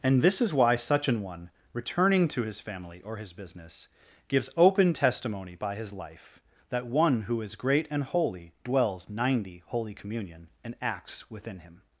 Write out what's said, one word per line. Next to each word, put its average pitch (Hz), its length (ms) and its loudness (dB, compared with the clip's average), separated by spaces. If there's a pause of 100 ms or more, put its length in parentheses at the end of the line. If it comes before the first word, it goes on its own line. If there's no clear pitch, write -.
And 131 180 6
this 180 200 4
is 208 120 2
why 123 220 6
such 139 320 0
an 117 140 0
one, 90 300 -10 (220)
returning 180 560 2
to - 120 -2
his 107 180 -4
family 90 440 -10
or 110 140 -8
his 101 160 -12
business, 87 540 -12 (400)
gives 135 300 2
open 180 360 6
testimony 101 640 0
by 101 200 -4
his 104 180 -8
life 82 460 -14 (300)
that 123 180 -4
One 131 360 2
who 113 180 -2
is 104 140 -8
great 143 360 0
and 147 120 -2
holy 101 500 -4 (100)
dwells 120 460 0
ninety 104 580 -2
Holy 113 260 -4
Communion 95 540 -8 (160)
and 117 180 -10
acts - 480 -8
within 101 300 -12
him. 87 220 -20 (180)